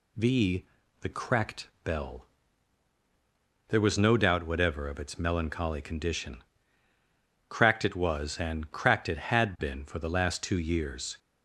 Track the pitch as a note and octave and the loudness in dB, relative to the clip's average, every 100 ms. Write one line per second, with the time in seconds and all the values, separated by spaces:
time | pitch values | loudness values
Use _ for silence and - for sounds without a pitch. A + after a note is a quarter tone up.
0 | _ - A#2 C3 F#2+ F2+ - _ _ _ | _ 0 2 4 2 0 -6 _ _ _
1 | F#2+ - - A#2+ G#2+ - - _ - D#2 | -8 -8 0 0 0 -8 -18 _ -4 -4
2 | C2+ - _ _ _ _ _ _ _ _ | -6 -12 _ _ _ _ _ _ _ _
3 | _ _ _ _ _ _ _ A2 G#2 G2 | _ _ _ _ _ _ _ 4 4 4
4 | G#2+ A#2 G2 F2 E2 E2 F2 D2 C#2+ D2 | 4 6 4 2 0 2 2 0 -6 -8
5 | D2 - E2+ E2+ D#2 - E2 D#2 - D#2+ | -10 -2 0 0 -2 -2 -4 -4 -6 -4
6 | E2+ D#2+ - - _ _ _ _ _ _ | -4 -4 -8 -14 _ _ _ _ _ _
7 | _ _ _ _ _ - A2+ - G#2 F2+ | _ _ _ _ _ 4 4 4 -2 0
8 | F2 D2+ D2+ - E2 D#2+ D2 - B2+ A2 | 0 0 -4 -4 -4 -4 -8 0 2 2
9 | - D#2 - A#2 A2 F2 D2 C2+ C#2 E2 | 0 -6 0 0 0 -2 -6 -6 -8 -6
10 | E2 F2+ F2+ - - F#2+ D#2+ E2+ C#2+ - | -2 0 0 -2 -4 -2 0 -2 -2 -8
11 | - - _ _ | -10 -12 _ _